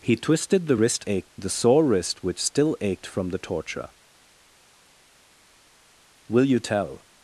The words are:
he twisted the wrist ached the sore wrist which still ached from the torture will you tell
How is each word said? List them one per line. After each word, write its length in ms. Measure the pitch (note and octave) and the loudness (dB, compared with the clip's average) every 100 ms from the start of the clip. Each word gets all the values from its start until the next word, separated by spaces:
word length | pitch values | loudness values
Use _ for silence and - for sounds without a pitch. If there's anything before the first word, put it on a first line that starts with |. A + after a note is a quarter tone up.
he 140 | - | 0
twisted 500 | A2+ - D#3+ - G3 | 0 0 -2 2 0
the 120 | D#3+ | 2
wrist 320 | A#2 A#2 - - | 2 2 0 -4
ached 260 | G2 - - | -4 -4 -10
the 140 | F#2+ | -8
sore 340 | - A#2 C#3+ | 0 4 4
wrist 400 | D#3 G2 E2+ - | 4 2 0 -6
which 160 | F#2 E2+ | -6 -4
still 380 | - - D3+ - | -4 0 -2 -2
ached 260 | G#2 F2+ - | -4 -4 -6
from 220 | - F#2 | -6 -6
the 100 | F2+ | -6
torture 520 | - F2 - - B1 _ _ _ _ _ _ _ _ _ _ _ _ _ _ _ _ _ _ _ _ _ _ _ - | -6 -8 -6 -12 -12 _ _ _ _ _ _ _ _ _ _ _ _ _ _ _ _ _ _ _ _ _ _ _ 0
will 180 | A2+ C#3 | 2 4
you 120 | A#2+ | 2
tell 480 | - G#2 D#2+ C2 _ _ | 2 -2 -2 -10 _ _